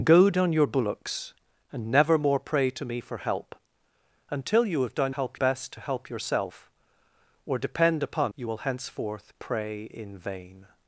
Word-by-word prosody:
Goad 180 +4 +9
on 180 -1 +4
your 155 -2 +5
bullocks, 120 -8 -2 0.4
and 115 -1 -6
never 155 +4 +7
more 140 -2 +2
pray 135 -3 +1
to 135 +2 -7
me 120 -1 -4
for - - -8
help, - - -4 0.8
until 180 - +3
you 165 - 0
have 125 - -2
done 135 -2 +1
help 135 -2 -4
best 130 0 0
to - - -12
help 135 -2 -4
yourself, 110 -5 -3 0.8
or 130 - 0
depend 160 +4 +2
upon 145 - -1
you 120 -5 -6
will 115 -1 -4
henceforth 115 -5 -5
pray 105 -1 -4
in 100 -3 -11
vain." 95 +1 -10
130 Hz, 165 wpm, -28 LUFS, 110-150 Hz, 0.8 s, Goad